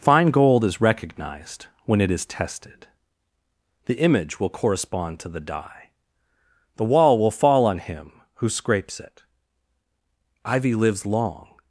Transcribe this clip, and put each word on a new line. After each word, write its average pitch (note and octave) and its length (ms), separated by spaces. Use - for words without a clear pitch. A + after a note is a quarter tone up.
Fine D#3 300
gold C3+ 320
is F#2+ 180
recognized D2+ 840
when G#2 160
it F#2+ 80
is F2 160
tested. - 640
The B2 140
image C3 400
will F#2+ 100
correspond F2+ 720
to - 100
the E2 100
die. D2+ 520
The A2+ 60
wall C3+ 360
will A2 100
fall C3+ 360
on G2 120
him D#2 360
who A#2 120
scrapes - 500
it. - 220
Ivy B2+ 300
lives A2 320
long. G#2+ 460